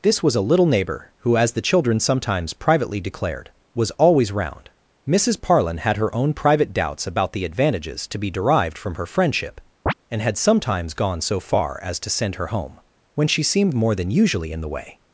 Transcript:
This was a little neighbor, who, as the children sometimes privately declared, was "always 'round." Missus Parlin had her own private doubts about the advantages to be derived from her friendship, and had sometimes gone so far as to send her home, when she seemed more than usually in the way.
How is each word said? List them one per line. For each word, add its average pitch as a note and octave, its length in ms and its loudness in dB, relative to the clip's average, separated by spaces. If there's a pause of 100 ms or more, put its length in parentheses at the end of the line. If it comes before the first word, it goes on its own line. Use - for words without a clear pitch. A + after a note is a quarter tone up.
This G#3 200 2
was C3+ 120 4
a A2 60 2
little E3 240 4
neighbor, F#2+ 520 0
who, A#2 200 2
as A#2 140 4
the A2+ 100 -4
children B2 380 2
sometimes G#2 560 -2
privately C#3 440 0
declared, F2+ 520 -6 (240)
was E3+ 160 0
"always C#3+ 400 4
'round." G2 400 -6 (340)
Missus G3+ 320 2
Parlin F#2 400 2
had G2+ 200 0
her G#2+ 180 -2
own C#3 180 0
private D3 400 2
doubts D#2 320 -4
about F#2 280 -2
the F#2 120 -4
advantages E2+ 640 -4
to - 100 -8
be G2+ 140 -4
derived G2 480 0
from F2+ 160 -6
her E2+ 100 -6
friendship, - 560 -2 (500)
and A2+ 80 -4
had G#2+ 180 -2
sometimes F#2 560 0
gone F#2 280 -2
so F#2+ 180 -2
far D#2 420 -2
as F#2 180 -8
to - 100 -10
send G2 260 -4
her F2+ 120 -6
home, - 340 -8 (320)
when D3+ 140 0
she - 160 0
seemed G3 300 0
more A2+ 220 2
than F2+ 140 -2
usually A2+ 420 0
in D#2+ 80 -6
the D#2 80 -6
way. - 320 -10 (140)